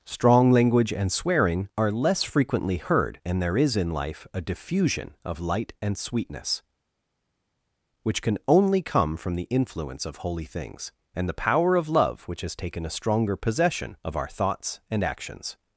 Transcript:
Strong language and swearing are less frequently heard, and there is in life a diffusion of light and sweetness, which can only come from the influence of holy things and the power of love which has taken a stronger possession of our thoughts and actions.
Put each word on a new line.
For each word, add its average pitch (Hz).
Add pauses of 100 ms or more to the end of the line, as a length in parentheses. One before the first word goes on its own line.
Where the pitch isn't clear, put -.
Strong 123
language 120
and 95
swearing 98
are 110
less 147
frequently 101
heard, 82
and 90
there 87
is 131
in 85
life 76
a 95
diffusion -
of 82
light 87
and 101
sweetness, - (1400)
which -
can 104 (100)
only 190
come 80
from 87
the 87
influence 82
of 78
holy 85
things - (240)
and 90
the -
power 170
of 165
love 127
which 87
has 87
taken 85
a 80
stronger 107
possession 117
of 80
our 69
thoughts - (100)
and 107
actions. - (180)